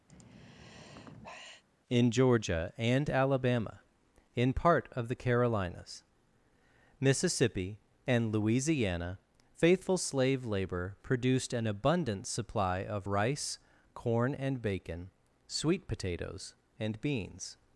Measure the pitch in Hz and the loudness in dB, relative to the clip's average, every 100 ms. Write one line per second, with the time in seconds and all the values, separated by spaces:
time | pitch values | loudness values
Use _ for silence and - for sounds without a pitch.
0 | _ - - - - - - - - - | _ -20 -20 -20 -20 -20 -20 -20 -20 -20
1 | - - - - - - _ _ _ 120 | -20 -18 -18 -18 -18 -20 _ _ _ 4
2 | 123 113 131 120 107 85 90 - 113 127 | 4 6 6 4 2 -2 -4 -2 0 0
3 | 151 135 135 135 127 123 101 - _ _ | 0 0 2 0 0 0 -2 -10 _ _
4 | _ _ _ - 127 127 170 151 - - | _ _ _ 0 0 2 2 2 0 -8
5 | 117 127 127 120 123 107 90 87 - - | -6 -4 0 2 2 0 -2 -8 -16 -20
6 | _ _ _ _ _ _ _ _ _ _ | _ _ _ _ _ _ _ _ _ _
7 | 131 135 180 - 120 101 92 107 _ _ | 2 2 0 2 2 2 -6 -8 _ _
8 | - 120 113 107 107 120 143 156 101 87 | 0 2 2 2 2 2 2 2 0 0
9 | 87 92 _ _ _ - 165 185 - 185 | -4 -8 _ _ _ 2 4 4 2 -2
10 | - 135 131 135 123 98 92 90 90 98 | 0 2 2 2 0 -2 -2 -4 -6 -10
11 | - 131 127 127 - 120 113 101 135 180 | -2 0 2 2 0 -2 -2 0 2 2
12 | 131 101 117 - 110 113 92 92 107 104 | 0 -4 -6 -8 -4 0 0 0 -4 -6
13 | 95 101 110 147 - - _ _ _ - | -2 0 0 -2 -6 -10 _ _ _ -8
14 | 120 117 123 143 135 131 113 92 - 85 | -2 0 0 -2 -4 -2 -2 -4 -6 -10
15 | 90 _ _ _ _ - 147 185 - - | -12 _ _ _ _ -4 0 -2 -4 -6
16 | 92 85 87 87 - _ _ _ 107 107 | -4 -4 -6 -10 -14 _ _ _ -6 -4
17 | 147 131 87 92 - - _ | -4 -4 -6 -10 -16 -16 _